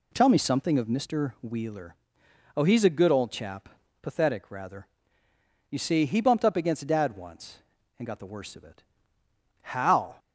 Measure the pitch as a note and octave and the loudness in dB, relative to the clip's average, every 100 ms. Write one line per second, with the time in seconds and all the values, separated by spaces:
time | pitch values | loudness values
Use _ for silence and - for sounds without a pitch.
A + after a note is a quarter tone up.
0 | _ - C4 F3+ - C3 F3+ C#3+ A2 C3 | _ 4 6 6 2 -2 0 0 0 -4
1 | - D#3 C#3+ - A2+ A2+ A2 G#2 E2+ _ | -4 -6 -6 -8 -8 -8 -8 -10 -16 _
2 | _ _ _ _ _ - D3+ A#3 G3+ C#3+ | _ _ _ _ _ 0 4 6 4 4
3 | E3+ C#3 A#2 - G#2 G2 - _ _ _ | 4 4 0 -6 -10 -10 -16 _ _ _
4 | - - D#3 G#2+ _ G2 F#2+ G2 - _ | -10 -2 0 -2 _ -14 -14 -16 -20 _
5 | _ _ _ _ _ _ _ C#3+ - D#3+ | _ _ _ _ _ _ _ -8 -2 0
6 | D3 G3 A#3+ A#3 A3 F#3 E3 D#3 C#3+ D#3 | 2 2 2 2 2 0 -2 -4 -2 0
7 | C#3+ F#2+ F2 E2 - - _ _ _ _ | 0 -4 -16 -16 -20 -20 _ _ _ _
8 | A#2 G#2 F#2+ G#2 F#2 E2 D#2+ - _ _ | -12 -12 -12 -14 -14 -18 -20 -20 _ _
9 | _ _ _ _ _ _ - B2+ C#3+ D#3+ | _ _ _ _ _ _ -10 -2 2 2
10 | F2+ - _ | 0 -16 _